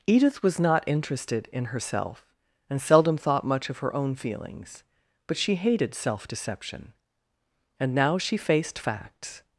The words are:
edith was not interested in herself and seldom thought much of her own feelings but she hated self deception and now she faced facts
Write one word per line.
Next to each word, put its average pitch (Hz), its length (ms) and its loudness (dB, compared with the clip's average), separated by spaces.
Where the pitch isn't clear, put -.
edith 254 340 4
was 185 180 2
not 165 280 4
interested 139 640 -2
in 127 140 -2
herself 110 600 -4
and 139 120 -2
seldom 156 360 6
thought 143 260 0
much 135 260 -2
of 135 100 -8
her - 140 -4
own 139 220 -2
feelings - 680 -10
but 160 100 -4
she - 180 0
hated 185 380 0
self - 340 -4
deception - 680 -10
and 131 140 0
now 139 240 4
she 208 200 -2
faced 160 420 0
facts - 640 -10